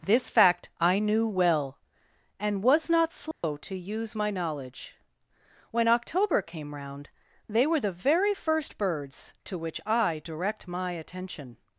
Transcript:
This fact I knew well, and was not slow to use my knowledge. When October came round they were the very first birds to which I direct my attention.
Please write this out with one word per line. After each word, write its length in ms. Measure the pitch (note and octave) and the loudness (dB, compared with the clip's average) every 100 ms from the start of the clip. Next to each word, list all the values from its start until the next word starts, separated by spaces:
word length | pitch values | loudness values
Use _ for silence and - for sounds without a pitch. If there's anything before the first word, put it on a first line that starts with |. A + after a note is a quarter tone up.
This 260 | D#3+ A#3+ - | 2 2 4
fact 400 | - F#3+ - - _ | 6 6 4 -10 _
I 200 | E3+ G3 | 2 2
knew 280 | G#3+ A3 A3+ | 2 2 0
well, 500 | F#3+ F3 D#3 C#3 - _ _ _ _ _ _ | 2 4 4 0 -8 _ _ _ _ _ _
and 240 | G#3 G3+ | -2 0
was 260 | G#3+ D#4 - | 2 2 4
not 220 | E4 E4 | 2 2
slow 440 | - - - D#3 D3 | -2 -10 -4 -4 -4
to 180 | - | -6
use 400 | F#3+ F3 G#3+ A3+ | -8 -4 -4 -4
my 160 | A3 G#3 | -2 -2
knowledge. 640 | G3 E3+ D3+ B2+ - - _ _ _ _ _ _ _ _ | -2 -2 -4 -8 -12 -16 _ _ _ _ _ _ _ _
When 160 | A#3 A3+ | 0 4
October 540 | A#3 - F4+ G4+ B3+ | 2 2 0 2 2
came 320 | - D#3+ D3 | 0 -8 -8
round 360 | D3 C#3 C#3 D3 _ _ _ - | -8 -8 -10 -12 _ _ _ -2
they 160 | G#3+ | 0
were 160 | D4 D#4+ | 2 2
the 100 | G#3 | 0
very 440 | F3 A#3 E4 G#4 | 0 0 2 2
first 440 | G4 - D#4 D4 - | 0 0 0 -2 -2
birds 560 | G3 D#3 C#3 - - _ | -2 0 -6 -12 -18 _
to 120 | - F3 | -8 -4
which 220 | E3 - | -4 -6
I 360 | G#3 A#3 G3 D#3+ | -2 0 0 -2
direct 420 | D#3 D#3 F#3+ G#3+ - | -6 -4 -4 -4 -8
my 260 | F3 F3+ | -4 -4
attention. 640 | F3 D#3 F#3 F#3 - C3 A#2 _ | -6 -8 -8 -8 -8 -12 -14 _